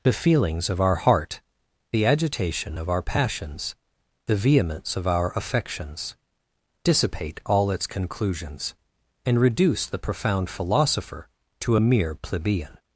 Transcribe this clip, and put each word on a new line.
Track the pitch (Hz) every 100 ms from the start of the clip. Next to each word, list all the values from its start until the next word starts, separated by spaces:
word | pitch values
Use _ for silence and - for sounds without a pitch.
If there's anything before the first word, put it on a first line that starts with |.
The | 131
feelings | 117 170 160 90 80 85
of | 92
our | 95
heart, | 90 - 95 78 - _ _ _ _ _
the | 113 107
agitation | 151 160 - 87 - - 80
of | 82
our | 90
passions, | - 185 123 - 76 76 - - _ _ _ _ -
the | 104
vehemence | 117 143 85 78 - -
of | 90
our | 87 87
affections, | - - 120 - - 78 76 - - _ _ _ _ _ _ -
dissipate | 156 - - 80 - -
all | 101 101
its | 95 -
conclusions, | 101 90 - 104 85 78 71 - - _ _ _ _ -
and | 120
reduce | 127 113 190 - -
the | -
profound | - 101 113 98 92
philosopher | - 87 117 147 - - 76 - _ _ _
to | -
a | 110
mere | 113 123 80
plebeian. | 80 - 87 87 95 76 - _